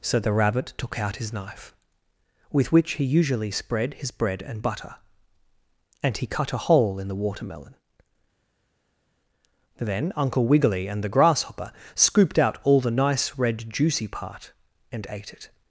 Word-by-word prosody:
So 120 - +1
the 105 -1 -1
rabbit 110 +4 +1
took 120 -2 -7
out 105 -2 -4
his 115 -4 -7
knife, 100 -4 -11 0.8
with 135 -4 +1
which 165 +1 +5
he 140 - -2
usually 130 -7 +1
spread 115 +5 -3
his 135 - -6
bread 100 -6 -3
and 110 +2 -10
butter, - - -6 1.1
and - - -1
he - - -4
cut - - -4
a - - -4
hole 95 -3 +4
in 95 0 -7
the 95 - -6
watermelon. 105 +1 -7 2.0
Then 120 - -3
Uncle 130 -4 0
Wiggily 115 -9 +3
and 105 +1 -5
the 105 - -3
grasshopper 140 +5 +2 0.2
scooped 195 -6 +5
out 150 - +3
all 140 0 +5
the 120 -2 -2
nice, 135 +2 +1
red, 115 -2 -2
juicy 145 -5 0
part - - -12 0.4
and 105 -4 -8
ate 105 -1 -11
it. - - -18
115 Hz, 155 wpm, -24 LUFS, 105-140 Hz, 2.0 s, which